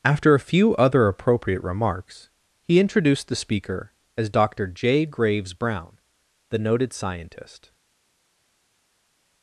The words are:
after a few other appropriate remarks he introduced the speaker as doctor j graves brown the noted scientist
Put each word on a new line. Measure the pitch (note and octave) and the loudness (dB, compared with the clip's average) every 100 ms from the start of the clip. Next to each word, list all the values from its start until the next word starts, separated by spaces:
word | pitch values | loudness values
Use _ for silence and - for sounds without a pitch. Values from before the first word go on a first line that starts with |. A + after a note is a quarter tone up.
after | B2+ D3 D#3 | 0 2 4
a | C#3+ | 4
few | - E3+ A3 - | 2 2 2 4
other | C3 C3+ G#2 | 2 4 2
appropriate | F#2 - A#2+ - F2+ | 2 0 0 0 -4
remarks | F2+ F#2+ A2 F2+ - - - _ _ _ | -4 -2 -2 -4 -10 -20 -20 _ _ _
he | - F3 | 2 2
introduced | G3 A3 D3+ C#3 - | 4 2 2 0 -2
the | |
speaker | A#2+ - G#2 - F#2 G#2 _ _ - | -8 -4 -6 -4 -10 -10 _ _ -8
as | A2 | -2
doctor | A2 G#2+ - | 0 0 -2
j | F#2+ F2+ A#2+ C#3+ | -8 -2 0 0
graves | D#3 C#3+ A2+ G#2 F#2+ | -2 -2 0 0 -6
brown | F2+ A#2 G2+ E2 _ _ _ _ _ _ | -6 -6 -6 -10 _ _ _ _ _ _
the | A2 | -4
noted | G#2+ A#2+ B2+ | -2 0 -2
scientist | - G2 F2 E2 - - - _ _ _ _ _ _ _ _ _ _ _ _ _ _ _ _ _ _ | -6 -8 -8 -14 -18 -20 -20 _ _ _ _ _ _ _ _ _ _ _ _ _ _ _ _ _ _